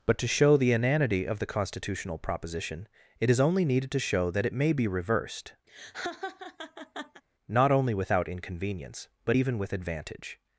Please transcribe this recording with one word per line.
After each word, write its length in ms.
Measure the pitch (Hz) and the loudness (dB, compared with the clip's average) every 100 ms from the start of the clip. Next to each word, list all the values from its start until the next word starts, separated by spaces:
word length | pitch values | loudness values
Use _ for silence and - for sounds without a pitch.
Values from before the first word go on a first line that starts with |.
| - | 0
But 100 | 113 | 0
to 100 | 120 | 0
show 300 | - 147 147 | 4 6 6
the 140 | 123 | 6
inanity 560 | 113 123 151 127 95 92 | 4 2 2 2 2 0
of 100 | 104 | -4
the 80 | |
constitutional 720 | 104 110 95 98 - 95 95 80 | -4 -4 -4 -4 -6 -6 -6 -6
proposition, 720 | - 85 85 82 - 80 107 _ _ _ | -4 -4 -4 -6 -6 -10 -12 _ _ _
it 100 | 117 | 2
is 100 | 120 | 4
only 260 | 143 190 | 4 4
needed 260 | 165 127 131 | 4 2 2
to 80 | 135 | -4
show 320 | - 95 90 | 0 0 2
that 140 | 98 | 0
it 80 | 107 | -2
may 200 | 123 151 | 0 0
be 140 | 147 110 | 2 2
reversed, 680 | 92 92 113 - - - _ _ - - - 349 - 381 - 370 _ 320 - 285 - - - _ _ - | 0 0 0 0 -12 -16 _ _ -20 -16 -10 -10 -8 -10 -10 -18 _ -16 -16 -16 -14 -16 -18 _ _ -2
not 220 | 110 135 | 2 4
only 240 | 139 127 | 4 2
without 340 | 101 92 95 85 | 0 0 0 0
inconvenience, 800 | 90 - 85 98 95 65 - - _ | -8 -8 -6 -6 -6 -10 -16 -18 _
but 120 | - | 0
even 220 | 127 131 117 | 2 2 -2
with 160 | 98 | -4
advantage. 680 | 98 85 80 - - - - _ | -4 -4 -6 -8 -14 -14 -18 _